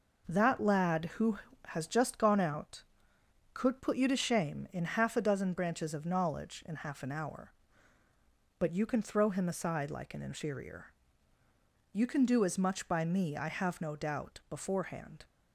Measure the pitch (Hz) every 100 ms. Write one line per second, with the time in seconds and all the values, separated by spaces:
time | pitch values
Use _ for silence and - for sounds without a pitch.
0 | _ _ - 175 233 - 208 196 180 165
1 | 165 - 226 208 - - - 165 160 226
2 | 247 - 214 202 170 151 - - _ _
3 | _ _ _ _ _ - 254 262 - 233
4 | 254 269 - 233 147 143 139 185 170 -
5 | 226 240 208 196 190 180 175 165 160 151
6 | 160 185 175 139 151 - - 151 156 139
7 | 160 151 151 - - _ _ _ _ _
8 | _ _ _ _ _ _ 170 175 220 233
9 | - 208 214 190 180 - 175 165 143 135
10 | 143 147 139 139 151 131 - 87 - _
11 | _ _ _ _ _ _ _ _ _ 190
12 | 240 302 240 247 185 190 185 190 - 170
13 | 165 190 170 147 151 - 185 - 156 151
14 | 151 143 - - _ 151 - 190 165 -
15 | - 156 - _ _